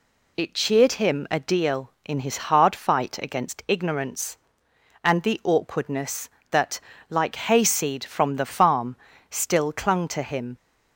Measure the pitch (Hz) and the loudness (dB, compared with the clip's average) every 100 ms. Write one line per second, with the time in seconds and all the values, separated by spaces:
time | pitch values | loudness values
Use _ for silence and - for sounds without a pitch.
0 | _ _ _ - 170 - - 220 254 - | _ _ _ -6 -6 -4 2 6 4 4
1 | 208 143 139 160 - 185 156 135 131 _ | 0 0 -2 -4 0 0 2 -2 -6 _
2 | - 143 131 - - 156 175 - - 139 | -6 -4 -4 -8 2 6 6 4 0 0
3 | 123 - - 131 123 - - 185 175 147 | 0 -8 -8 -6 -8 -10 -4 -2 0 -2
4 | 135 120 - - _ _ _ _ _ _ | -4 -8 -10 -12 _ _ _ _ _ _
5 | 170 170 170 - - 160 - - 143 139 | 2 2 2 -2 2 0 0 -6 -4 -6
6 | 139 - - _ _ 151 - - - - | -6 -10 -12 _ _ 0 0 -8 -14 -20
7 | _ 160 160 - - 233 214 - 151 135 | _ -2 -2 -4 2 4 4 0 -4 -6
8 | - - 147 139 135 - 180 139 120 127 | -10 -2 0 0 -6 4 4 4 -2 -10
9 | _ - _ - - 170 151 - - 185 | _ -20 _ -8 0 0 0 -2 -2 -2
10 | 170 - 127 139 120 123 _ _ _ | -2 -6 -6 -6 -8 -12 _ _ _